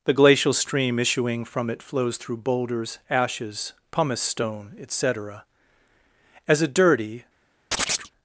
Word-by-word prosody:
The 145 - +3
glacial 140 0 +7
stream 130 -3 +1
issuing 120 -1 0
from 120 0 -5
it 115 - -7
flows 125 -4 -3
through 120 - -8
boulders, 120 -1 -3
ashes, 125 -4 -2 0.2
pumice 145 -9 -1
stone, 105 -3 -3
et - - -15
cetera 105 -4 -3 1.0
as 155 0 +4
a 165 - +2
dirty 125 -9 +3
120 Hz, 125 wpm, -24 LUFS, 115-135 Hz, 1.0 s, glacial